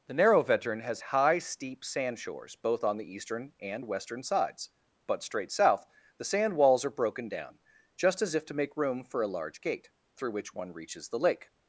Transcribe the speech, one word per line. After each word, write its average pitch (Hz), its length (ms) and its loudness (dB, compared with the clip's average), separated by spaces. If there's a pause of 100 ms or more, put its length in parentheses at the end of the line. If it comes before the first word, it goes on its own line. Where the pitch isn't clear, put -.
The 135 60 -10
narrow 180 300 6
Vettern 113 380 2
has 113 200 -6
high, 147 400 2
steep - 460 -10
sand 127 340 -4
shores, 69 360 -10
both 113 300 0
on 104 120 2
the 107 80 -8
eastern 113 560 -10
and 104 240 -8
western 117 400 -6
sides; 131 480 -2 (360)
but 101 160 -2
straight 98 280 -6
south, 135 360 4 (320)
the 120 60 -8
sand 208 320 0
walls 131 280 8
are 143 60 -2
broken 117 380 -2
down, 80 300 -10 (380)
just 185 260 2
as 175 120 -2
if 156 120 0
to 151 80 -12
make 143 220 -2
room 127 280 0
for 123 180 -2
a 107 60 2
large 82 340 -6
gate, - 300 -6 (260)
through 123 160 -4
which 104 220 -6
one 90 180 -8
reaches 82 360 -12
the 117 100 -4
lake. 143 320 0 (180)